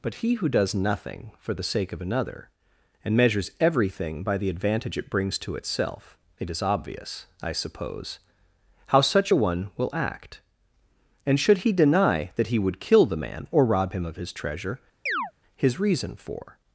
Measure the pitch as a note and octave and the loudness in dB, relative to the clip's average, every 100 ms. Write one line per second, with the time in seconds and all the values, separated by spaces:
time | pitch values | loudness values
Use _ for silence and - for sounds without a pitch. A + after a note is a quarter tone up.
0 | C3 - A3+ A#3 D#3+ A#2+ G2 G2+ G2+ G2+ | -8 -4 -2 0 2 2 2 0 0 -2
1 | - G1+ A2 - - F#2 F#2 A2 F#2+ E2 | -6 -12 -16 -12 -8 -6 -2 -2 -4 -6
2 | F2+ B2 A2+ - - _ _ _ _ _ | -4 -2 -4 -8 -18 _ _ _ _ _
3 | A2 A2+ B2 G#2 F#2 _ E3 D#3 G2 - | 0 4 6 4 -4 _ 2 4 0 -2
4 | E2 D#2 F#2 G2 F#2+ F2 G#2 A2 - E2 | -6 -4 -2 0 -2 0 0 -2 -2 -8
5 | - G2+ G2 - - D#2+ - - G2+ - | -4 -2 -2 -4 -6 -8 -6 -4 -4 -6
6 | - _ _ _ E2+ E2 G2 G2+ C2+ - | -20 _ _ _ -8 -4 -2 -2 -4 -12
7 | - - - _ E2+ - F#2 - A1+ G1+ | -12 -16 -18 _ -6 -6 -8 -8 -8 -8
8 | - - _ _ _ _ _ _ - C3+ | -12 -16 _ _ _ _ _ _ 2 4
9 | C3+ G3 F#3+ F3 G2+ F2 G2 - B2 D#3+ | 6 2 4 2 4 0 -4 -6 -4 -2
10 | F#2+ - - - _ _ _ _ _ _ | -4 -6 -16 -20 _ _ _ _ _ _
11 | _ _ - C#3 - G3+ A3+ F3+ C#3+ F3 | _ _ 0 2 4 4 4 4 6 6
12 | F3+ E2+ E2 - G2+ A2+ F#2+ E2 - A3 | 2 0 -4 -4 0 2 0 -2 4 6
13 | C3+ E2 B1 G1+ - E3 B2+ F#2+ F#2 F#2+ | 6 0 -6 -8 0 2 4 2 0 -2
14 | E2 D#2 F2+ - D2+ D2+ F#2 C#3 _ _ | -6 -6 -10 -6 -6 -6 -6 -8 _ _
15 | - C6+ A5 _ _ _ C3+ C3+ G#3 F3 | -8 -6 -8 _ _ _ 0 0 -2 0
16 | - A#1 - G1+ - _ _ | -4 -10 -10 -10 -12 _ _